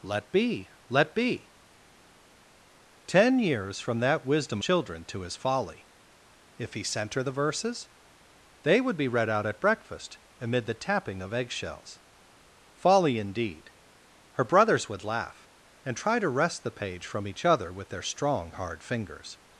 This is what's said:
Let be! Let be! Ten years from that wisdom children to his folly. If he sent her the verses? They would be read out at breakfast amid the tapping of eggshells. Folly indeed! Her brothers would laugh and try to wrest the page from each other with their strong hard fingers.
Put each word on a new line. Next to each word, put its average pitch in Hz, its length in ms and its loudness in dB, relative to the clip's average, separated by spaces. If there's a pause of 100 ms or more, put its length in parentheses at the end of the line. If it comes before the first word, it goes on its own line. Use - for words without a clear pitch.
Let 104 280 -6
be! 190 380 0 (200)
Let 147 240 4
be! 226 380 -2 (1500)
Ten 240 320 6
years 120 420 0
from 117 200 -2
that 127 260 2
wisdom 131 340 0
children 101 480 -2
to - 140 -10
his 90 160 -8
folly. 131 520 -4 (720)
If 117 160 -10
he 107 80 -6
sent 107 320 -4
her 135 80 -2
the 135 100 -4
verses? 147 560 -4 (760)
They 196 180 6
would 247 140 -2
be 143 120 0
read 113 220 2
out 107 160 0
at 104 140 -4
breakfast - 580 -2 (220)
amid 120 260 0
the 117 80 -4
tapping 113 480 -4
of 98 100 -8
eggshells. 117 680 -8 (760)
Folly 175 460 6
indeed! 101 500 -6 (600)
Her 135 120 0
brothers 185 460 4
would 98 140 -8
laugh 107 440 -6 (360)
and 127 120 -4
try 226 220 0
to 196 120 0
wrest 151 340 0
the 123 80 -4
page 90 340 -8
from 101 220 -6
each 98 180 -6
other 110 260 2
with 95 180 -12
their 90 120 -6
strong 113 500 -2
hard 85 300 -8
fingers. 95 560 -8 (220)